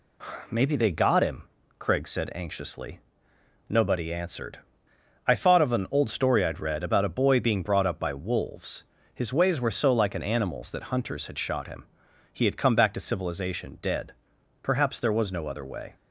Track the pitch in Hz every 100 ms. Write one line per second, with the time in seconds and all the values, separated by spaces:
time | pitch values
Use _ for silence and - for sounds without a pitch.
0 | _ _ - - - 113 135 135 110 78
1 | 107 175 87 64 - _ _ _ - 90
2 | 76 - 80 87 82 - 73 - 64 -
3 | _ _ _ _ _ _ _ 113 98 90
4 | 80 85 85 - 64 - _ _ _ _
5 | _ _ - 123 180 180 139 117 95 143
6 | 131 - 131 120 85 76 78 76 85 107
7 | 98 87 135 131 113 101 90 98 92 82
8 | 78 71 90 117 76 - - - _ _
9 | _ - 120 135 185 156 120 - 139 123
10 | 101 92 78 113 98 65 - - - 127
11 | - 73 - 73 - 76 - - - _
12 | _ _ _ - 113 - 135 117 107 -
13 | - 104 90 87 92 92 69 69 95 80
14 | - - _ _ _ _ - 131 143 -
15 | 117 107 101 90 76 67 67 57 53 -
16 | _